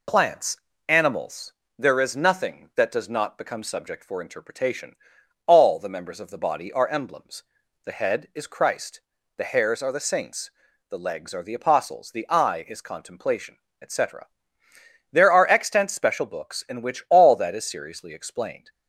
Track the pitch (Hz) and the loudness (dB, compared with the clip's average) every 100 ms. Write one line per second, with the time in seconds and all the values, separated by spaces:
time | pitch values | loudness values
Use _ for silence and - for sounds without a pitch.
0 | - 208 135 76 - - _ _ - 160 | 2 2 2 -2 -10 -10 _ _ 2 4
1 | 151 98 62 - - _ _ _ 135 131 | 4 0 -10 -16 -18 _ _ _ 2 2
2 | 131 127 180 180 107 71 78 - 117 120 | 0 2 2 2 -4 -8 -6 0 0 0
3 | 98 113 104 _ - 113 107 92 76 82 | -4 -4 -4 _ -12 -10 -8 -8 -8 -14
4 | _ 92 85 - - - 131 - - _ | _ -10 -10 -16 -18 -6 -4 -4 -14 _
5 | _ _ _ _ - 170 120 80 98 95 | _ _ _ _ 6 8 8 2 -6 -10
6 | 87 87 95 95 87 78 90 131 127 151 | -10 -14 -14 -4 -4 -4 -4 -2 0 -2
7 | 120 - _ - _ _ _ _ - - | -6 -16 _ -20 _ _ _ _ -14 -4
8 | 101 110 - 156 - - 151 82 - - | -2 -2 -6 -14 -14 -2 -2 -2 -14 -20
9 | _ _ _ - - 131 110 113 135 139 | _ _ _ -10 -2 0 0 -2 -4 -6
10 | - 175 65 - - _ _ _ _ 92 | -4 -6 -6 -14 -16 _ _ _ _ -8
11 | 87 80 - 95 90 117 165 143 - 57 | -6 -8 -10 -12 -10 -4 2 2 2 -16
12 | - 113 - 165 131 85 - - - 90 | -12 -12 -2 0 0 -2 -10 -16 -12 -14
13 | - 90 139 113 - _ _ _ - - | -14 -8 -4 -4 -6 _ _ _ -12 -4
14 | 117 - - _ _ _ _ - - _ | -4 -6 -20 _ _ _ _ -20 -20 _
15 | _ 147 190 180 185 220 - 208 98 - | _ 4 6 6 6 4 4 0 -2 0
16 | 113 - 120 85 71 - - 123 123 123 | -2 0 -6 -8 -10 -12 -10 -8 -8 -10
17 | - 175 165 113 87 104 - 78 76 85 | 4 8 8 8 0 -4 -8 -10 -14 -16
18 | 87 78 - - 107 67 _ _ | -16 -16 -12 -8 -8 -10 _ _